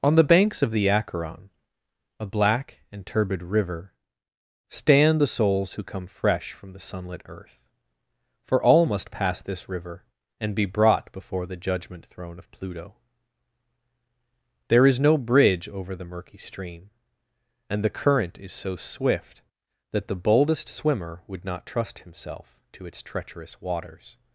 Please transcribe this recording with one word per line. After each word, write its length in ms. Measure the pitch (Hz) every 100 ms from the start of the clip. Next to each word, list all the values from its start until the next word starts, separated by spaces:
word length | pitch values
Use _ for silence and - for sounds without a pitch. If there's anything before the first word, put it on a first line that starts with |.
On 120 | 143
the 80 | 160
banks 400 | 147 175 208 -
of 80 | 123
the 180 | 110 98
Acheron, 600 | 104 - 85 80 87 95 _ _ _ _ _ _ _
a 60 |
black 540 | 104 104 104 120 - - _
and 140 | 101
turbid 380 | 92 110 98 92
river, 500 | 87 107 90 85 95 _ _ _ _ _ _ _ _
stand 540 | - - 139 156 156
the 80 | 143
souls 460 | - 104 98 95
who 100 | -
come 240 | 98 95 90
fresh 460 | - 107 87 -
from 180 | - 98
the 80 | 92
sunlit 420 | - 92 90 87
earth; 420 | - 87 - _ _ _ _ _ _ _ _ _
for 180 | _ 131
all 240 | - 156
must 260 | 160 101 -
pass 320 | - 98 90
this 280 | - 92 -
river 340 | 92 87 85 _ _ _ _
and 160 | 110
be 120 | 101 101
brought 440 | 101 110 92 -
before 320 | 92 - 92 90
the 100 | 90
judgment 500 | 92 92 - 87 -
throne 320 | - 87 85
of 140 | -
Pluto. 440 | - 95 85 92 _ _ _ _ _ _ _ _ _ _ _ _ _ _ _ _ _ _
There 180 | 120 135
is 140 | 127
no 160 | 147 156
bridge 540 | 117 131 117 90 -
over 260 | 98 92 90
the 160 | 87
murky 280 | 87 - -
stream, 500 | - - 90 85 98 _ _ _ _ _ _ _ _
and 120 | 107
the 140 | 104 -
current 420 | 143 139 90 -
is 140 | 95
so 240 | - 98 92
swift 680 | - - 131 87 - - _ _ _ _ _
that 160 | 104 -
the 140 | 95
boldest 460 | 107 113 147 156 -
swimmer 560 | - 151 120 82 85 -
would 200 | 95 92
not 200 | 90 -
trust 340 | 120 113 -
himself 600 | 90 82 - 76 - _ _
to 120 | - 87
its 160 | -
treacherous 600 | - 95 - 85 80 -
waters. 560 | 90 85 82 - - - _